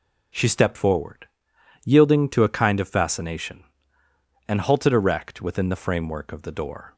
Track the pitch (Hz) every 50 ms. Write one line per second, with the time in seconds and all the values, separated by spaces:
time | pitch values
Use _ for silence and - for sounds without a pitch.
0 | _ _ _ _ _ _ _ - - 117 - - 117 104 - - - 98 95 82
1 | - - - _ - _ _ _ _ _ _ _ _ _ _ _ _ - 135 151
2 | 151 143 151 147 143 139 - 123 110 104 - - 117 104 101 98 92 - - 98
3 | 85 82 - - 85 82 82 82 - - - - - _ _ _ _ _ _ _
4 | _ _ _ _ _ _ _ _ _ - 104 98 92 - 139 143 - 143 127 113
5 | 95 95 82 76 - - - - - 87 - - 92 92 92 - - - 90 85
6 | 82 80 78 76 71 - - - - 82 76 - 76 71 73 - - - _